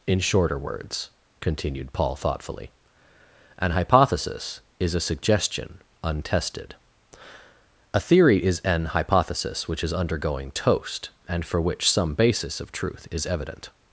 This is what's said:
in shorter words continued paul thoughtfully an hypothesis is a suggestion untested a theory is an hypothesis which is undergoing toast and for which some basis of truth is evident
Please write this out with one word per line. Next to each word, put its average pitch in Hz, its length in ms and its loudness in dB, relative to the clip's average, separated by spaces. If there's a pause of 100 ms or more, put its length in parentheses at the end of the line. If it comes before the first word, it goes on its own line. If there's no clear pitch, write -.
in 92 120 4
shorter 87 380 2
words - 520 -8 (300)
continued 69 540 -4
paul 71 220 0
thoughtfully - 560 -6 (880)
an 90 120 0
hypothesis - 920 2 (180)
is 87 160 0
a 87 40 2
suggestion - 800 -2 (220)
untested - 720 -2 (1160)
a 107 60 4
theory 156 440 6
is 90 180 2
an 85 240 2
hypothesis - 840 0
which 80 160 -2
is 78 100 -2
undergoing 78 600 -2
toast - 560 -2 (180)
and 85 180 -2
for 87 160 0
which - 300 0
some 82 240 0
basis - 460 0
of - 100 -10
truth - 400 -8
is 80 160 -4
evident - 440 -6 (220)